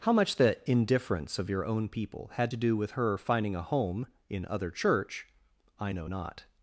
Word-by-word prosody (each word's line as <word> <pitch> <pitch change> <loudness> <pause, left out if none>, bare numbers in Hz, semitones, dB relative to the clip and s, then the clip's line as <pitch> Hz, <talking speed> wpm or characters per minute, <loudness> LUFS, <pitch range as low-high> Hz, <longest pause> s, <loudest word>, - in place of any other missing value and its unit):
How 230 - +4
much 210 -5 +5
the 125 -5 +6
indifference 120 - +2
of - - -3
your 95 -1 -1
own 110 -1 -1
people 105 -1 -7
had 120 -1 +1
to 125 - -4
do 115 -1 +3
with 105 -1 -2
her 115 -6 +1
finding 105 0 +1
a 85 - -4
home 125 - -1 0.2
in 95 -3 -5
other - - -4
church, - - +1 0.5
I 100 -1 -4
know 90 -5 -5
not. 85 0 -8
110 Hz, 200 wpm, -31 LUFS, 95-120 Hz, 0.5 s, the